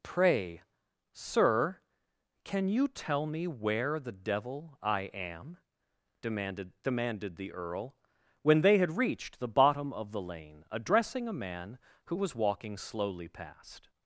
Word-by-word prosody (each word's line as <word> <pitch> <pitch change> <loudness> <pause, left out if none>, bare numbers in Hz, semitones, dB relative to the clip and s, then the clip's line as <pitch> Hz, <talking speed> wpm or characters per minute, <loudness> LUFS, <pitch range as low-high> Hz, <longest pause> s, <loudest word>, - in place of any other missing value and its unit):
"Pray, 100 - +3 0.5
sir, - - +3 0.6
can 195 -1 -1
you 245 +8 +3
tell 150 - -2
me 160 +3 -3
where 120 +1 -1
the 130 -5 -8
devil 125 +10 -5
I 105 -2 +1
am?" 95 - -8 0.6
demanded 100 -4 -5
demanded 120 -7 -2
the 95 +2 -9
earl, 90 +10 -7 0.4
when 155 +1 +7
they 200 +3 +8
had 175 -3 +2
reached 255 - -1
the 125 -3 -5
bottom 145 +2 +6
of 110 -1 -8
the 105 -2 -4
lane, 80 -4 -12
addressing 225 - +2
a 215 -7 -5
man 90 +5 -8 0.3
who 170 - -3
was 195 -1 -2
walking 105 -2 -1
slowly 100 -5 -5
past. - - -15
115 Hz, 135 wpm, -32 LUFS, 100-155 Hz, 0.6 s, they